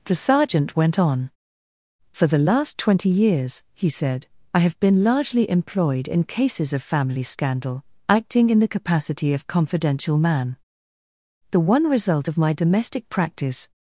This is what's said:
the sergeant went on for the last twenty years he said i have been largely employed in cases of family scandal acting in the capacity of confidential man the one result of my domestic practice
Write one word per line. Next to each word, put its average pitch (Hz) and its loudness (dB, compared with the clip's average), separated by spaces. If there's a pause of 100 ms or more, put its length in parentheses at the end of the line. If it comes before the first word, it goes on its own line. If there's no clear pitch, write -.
the 185 0
sergeant 262 0
went 160 2
on 135 0 (800)
for - 2
the 147 2
last 220 0
twenty 190 2
years 180 0 (140)
he - -2
said 131 -2 (260)
i - 0
have 170 2
been 196 2
largely 240 0
employed 160 -2
in 170 0
cases 175 -2
of 139 -4
family 131 -2
scandal 131 -4 (260)
acting 226 2
in 226 4
the 220 2
capacity 156 -2
of 143 -8
confidential 151 0
man 143 0 (920)
the 180 2
one 226 2
result 190 0
of 156 -2
my 156 2
domestic 190 -2
practice 143 -4 (240)